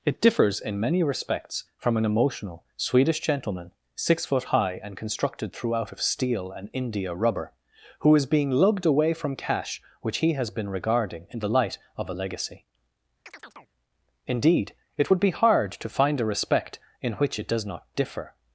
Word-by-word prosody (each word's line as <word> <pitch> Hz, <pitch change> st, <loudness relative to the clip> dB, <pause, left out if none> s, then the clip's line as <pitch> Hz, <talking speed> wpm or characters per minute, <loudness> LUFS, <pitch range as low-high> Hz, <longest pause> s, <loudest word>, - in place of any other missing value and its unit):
It -, -, -1 dB
differs 215 Hz, -, +5 dB
in 100 Hz, -1 st, -5 dB
many 165 Hz, -, +2 dB
respects 140 Hz, -4 st, -3 dB
from 120 Hz, -1 st, +1 dB
an 110 Hz, 0 st, +2 dB
emotional 105 Hz, -6 st, 0 dB
Swedish 140 Hz, +5 st, +3 dB
gentleman, 105 Hz, -, -3 dB, 0.2 s
six 165 Hz, -1 st, +2 dB
foot 130 Hz, -2 st, 0 dB
high 95 Hz, -9 st, +1 dB
and 100 Hz, -2 st, -10 dB
constructed 110 Hz, +1 st, -3 dB
throughout 115 Hz, -3 st, -2 dB
of -, -, -12 dB
steel 115 Hz, -8 st, 0 dB
and 95 Hz, +2 st, -11 dB
india 105 Hz, -8 st, -3 dB
rubber, 115 Hz, +6 st, -1 dB, 0.5 s
who 150 Hz, 0 st, +7 dB
is 145 Hz, -2 st, +4 dB
being 145 Hz, 0 st, +2 dB
lugged 185 Hz, +8 st, +4 dB
away 155 Hz, +2 st, +4 dB
from 145 Hz, -4 st, -4 dB
cash -, -, -3 dB, 0.2 s
which -, -, -2 dB
he 160 Hz, 0 st, +3 dB
has 130 Hz, -6 st, -2 dB
been 110 Hz, -3 st, -5 dB
regarding 95 Hz, -3 st, -1 dB
in 115 Hz, -, -6 dB
the 105 Hz, -1 st, -2 dB
light 120 Hz, -4 st, +2 dB, 0.2 s
of -, -, -4 dB
a 95 Hz, -, -5 dB
legacy. 95 Hz, +1 st, -6 dB, 1.6 s
Indeed, 145 Hz, +7 st, +3 dB, 0.2 s
it 145 Hz, -, +2 dB
would 190 Hz, -2 st, +5 dB
be 200 Hz, -, +5 dB
hard 215 Hz, -, +4 dB
to 105 Hz, -, -8 dB
find 140 Hz, +5 st, +2 dB
a 115 Hz, -, +1 dB
respect 105 Hz, -2 st, 0 dB, 0.2 s
in 120 Hz, -, -2 dB
which 140 Hz, -2 st, -1 dB
it 105 Hz, -, -6 dB
does 115 Hz, -2 st, -1 dB
not 100 Hz, -4 st, -9 dB
differ. -, -, -4 dB
120 Hz, 175 wpm, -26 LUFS, 105-145 Hz, 1.6 s, who